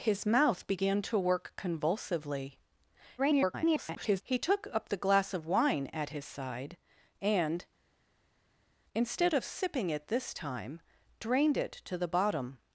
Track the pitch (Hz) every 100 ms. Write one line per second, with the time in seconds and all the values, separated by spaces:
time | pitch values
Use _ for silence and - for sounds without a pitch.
0 | - 196 214 233 294 180 - 190 196 202
1 | 196 208 180 180 - - 185 160 151 175
2 | - 165 147 139 135 - _ _ _ _
3 | - - 277 285 185 233 330 311 - -
4 | - 190 - 254 - 403 - 226 - 196
5 | 190 196 190 180 156 196 285 151 135 156
6 | 147 151 - - 131 120 143 180 _ _
7 | _ _ 196 208 156 175 - _ _ _
8 | _ _ _ _ _ _ _ _ _ 226
9 | 233 - 349 285 - - 370 277 185 151
10 | - 247 - - 139 123 101 165 _ _
11 | _ _ 220 254 302 220 131 - - 180
12 | 175 175 208 170 123 135 _